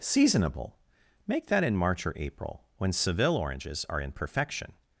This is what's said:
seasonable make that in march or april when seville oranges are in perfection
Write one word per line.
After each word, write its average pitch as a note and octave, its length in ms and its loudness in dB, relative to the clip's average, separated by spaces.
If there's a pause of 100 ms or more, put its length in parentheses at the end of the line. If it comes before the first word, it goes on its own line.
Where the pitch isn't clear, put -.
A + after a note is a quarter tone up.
seasonable F#2+ 760 2 (480)
make C#4 200 -2
that G3 160 2
in A2+ 140 2
march F2+ 300 2
or D#2+ 80 -2
april - 480 -8 (160)
when F#2+ 120 2
seville G#2 460 2
oranges D2 500 -6
are D#2 140 -2
in C#2 100 -6
perfection - 640 -6 (260)